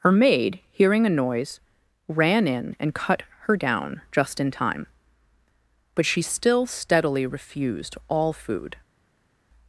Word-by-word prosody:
Her 180 - +6
maid, 195 -3 +4
hearing 210 +3 +4
a 180 -7 +2
noise, 125 0 -2 0.5
ran 165 +6 +3
in 125 -3 -3
and 150 +1 -3
cut 185 - -1 0.2
her 215 -1 +3
down 125 -8 -2
just 145 -1 0
in 135 -1 0
time: - - -3 1.1
but 165 - +2
she 175 - +2
still 240 +8 +2
steadily 155 - +1
refused 135 -2 -6
all 160 0 +1
food. - - -8
160 Hz, 130 wpm, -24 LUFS, 140-195 Hz, 1.1 s, Her